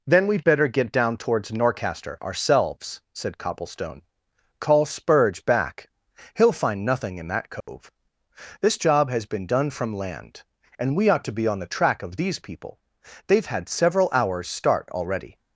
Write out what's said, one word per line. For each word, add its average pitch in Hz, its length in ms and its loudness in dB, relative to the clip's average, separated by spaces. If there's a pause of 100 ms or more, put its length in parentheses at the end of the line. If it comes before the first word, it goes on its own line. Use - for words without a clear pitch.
"Then 180 180 6
we'd 202 180 0
better 151 240 4
get 123 240 0
down 117 260 2
towards 110 340 -2
Norcaster 110 720 -2
ourselves," 95 760 0 (120)
said - 240 -6
Copplestone. 85 640 -8 (580)
"Call 151 280 4
Spurge 127 580 2
back 107 440 -2 (460)
he'll 156 160 6
find 104 320 -4
nothing 107 360 -2
in 82 80 -10
that 95 240 -6
cove. - 400 -14 (680)
This 214 180 2
job 147 320 2
has 117 160 -2
been 98 180 -4
done 131 240 0
from 113 260 -6
land. 82 460 -10 (380)
And 135 180 0
we 214 100 4
ought 185 180 4
to 107 140 -4
be 110 60 0
on 104 140 0
the 87 100 -8
track 143 320 0
of 90 140 -10
these 175 240 -4
people - 400 -14 (480)
they've 208 180 4
had 95 240 -6
several 170 420 2
hours 95 380 0
start - 400 0
already." 87 480 -6 (180)